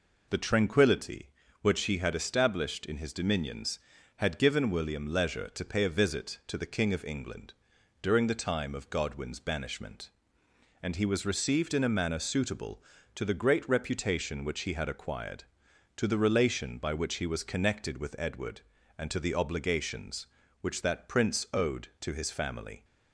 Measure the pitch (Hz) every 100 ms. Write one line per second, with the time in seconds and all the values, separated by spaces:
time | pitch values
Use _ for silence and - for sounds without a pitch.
0 | _ _ _ 95 - 110 104 - 135 92
1 | - - - _ _ _ 104 95 - 92
2 | 90 80 - 127 127 92 71 - - 73
3 | 76 - 92 101 71 58 - - _ -
4 | _ - 101 82 139 147 127 85 78 73
5 | 73 85 85 - - - - 104 101 80
6 | 101 73 - - - 87 87 - 107 90
7 | - 73 60 50 - - _ _ _ _
8 | 92 113 117 113 - 80 71 69 - 85
9 | 73 69 62 60 - 76 64 - 52 50
10 | - _ _ _ _ _ _ _ 90 85
11 | 104 98 101 95 - 147 165 143 127 104
12 | 85 82 - 139 127 - 57 52 - -
13 | _ - 104 85 117 165 - 123 - 123
14 | 107 85 - 71 71 73 - 80 71 71
15 | - 67 52 50 - _ _ _ _ -
16 | 104 110 107 113 123 - 67 62 76 78
17 | 82 - 87 80 - 92 101 104 - 65
18 | 71 - 82 64 60 55 _ _ _ -
19 | 80 92 82 85 73 82 87 82 - 55
20 | 50 - - _ _ _ 92 - 90 82
21 | - 127 110 - - 113 82 65 - _
22 | - 76 73 - 71 58 53 52 _ _
23 | _